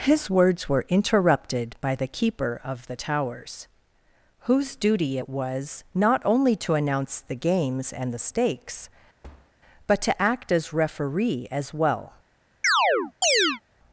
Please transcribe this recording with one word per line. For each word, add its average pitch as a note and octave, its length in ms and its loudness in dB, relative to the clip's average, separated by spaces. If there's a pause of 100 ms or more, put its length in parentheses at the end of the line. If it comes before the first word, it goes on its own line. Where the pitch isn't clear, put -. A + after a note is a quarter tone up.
His D4 280 2
words F#3 360 4
were C3+ 220 2
interrupted E3+ 880 2
by C3+ 140 -2
the C3 140 -2
keeper C3 560 -2
of C3 240 -8
The B2+ 80 -8
Towers C3 720 -6 (800)
whose C4+ 300 2
duty E3+ 440 0
it C3 120 -6
was C3+ 540 -6 (100)
not A3 320 2
only B3 300 4
to - 200 0
announce C#3 520 -2
the C3+ 80 -6
games C3 580 -2
and B2+ 220 -4
the A#2 40 -8
stakes, - 680 -4 (960)
but G3+ 160 2
to - 200 -2
act A3 300 -2
as E3 220 0
referee D3+ 760 -2
as C#3 200 -6
well. C#3 420 -2 (1800)